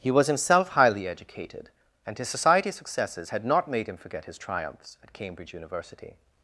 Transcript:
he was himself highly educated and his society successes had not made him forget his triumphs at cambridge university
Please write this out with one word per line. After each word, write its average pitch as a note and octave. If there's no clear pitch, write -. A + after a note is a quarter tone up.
he C3
was C3+
himself E3
highly G#2
educated -
and A2
his B2+
society F#3
successes -
had G#2+
not D#3
made A#2
him F#2
forget F2
his -
triumphs E2
at -
cambridge F2+
university E2